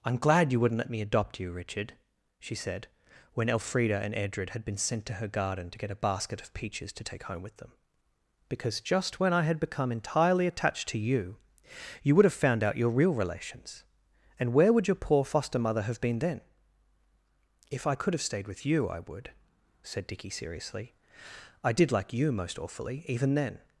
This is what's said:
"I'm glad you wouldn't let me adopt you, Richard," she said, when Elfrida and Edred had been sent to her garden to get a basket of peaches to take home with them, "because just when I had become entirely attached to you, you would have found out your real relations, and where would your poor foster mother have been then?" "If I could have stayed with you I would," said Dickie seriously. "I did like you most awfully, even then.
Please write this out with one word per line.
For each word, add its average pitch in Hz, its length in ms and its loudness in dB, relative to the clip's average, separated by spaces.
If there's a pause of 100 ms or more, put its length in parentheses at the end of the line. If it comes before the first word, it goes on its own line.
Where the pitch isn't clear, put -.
"I'm 120 140 0
glad 151 340 4
you 123 80 4
wouldn't 113 200 4
let - 100 -4
me 113 120 -4
adopt 104 380 0
you, 90 120 -6
Richard," 90 420 -8 (460)
she - 160 -8
said, - 320 -6 (460)
when 117 160 2
Elfrida 113 480 2
and 104 180 -4
Edred 101 360 -4
had 107 140 -8
been 101 120 -4
sent 110 300 -4
to 110 80 -6
her 104 120 -6
garden 95 420 -2
to - 80 -14
get 101 140 -6
a 98 100 -8
basket 98 400 -2
of - 120 -20
peaches - 400 -10
to - 100 -14
take - 200 -12
home 90 200 -8
with - 140 -14
them, - 160 -18 (760)
"because - 320 -4
just - 380 -2
when 185 120 4
I 175 120 4
had 160 160 2
become 139 320 -2
entirely 175 560 2
attached - 420 -2
to - 80 -4
you, 107 400 0 (640)
you 143 140 6
would 202 100 10
have 156 220 4
found 113 160 4
out 104 140 2
your 117 120 4
real 143 240 4
relations, - 680 -4 (560)
and 120 140 0
where 175 200 8
would 226 140 4
your 190 100 2
poor 143 260 4
foster - 360 0
mother 110 240 0
have 113 180 -4
been 120 180 0
then?" 147 220 -2 (1300)
"If - 160 -10
I 143 100 0
could 180 180 -2
have 156 160 -4
stayed 101 180 -4
with 98 180 -12
you 139 240 2
I 82 120 -8
would," - 300 -14 (520)
said - 240 -8
Dickie 95 240 -10
seriously. - 640 -10 (680)
"I 117 100 2
did 156 180 4
like 101 200 0
you 139 200 0
most 92 260 -4
awfully, 123 500 -10
even 135 280 2
then. 135 260 -2 (200)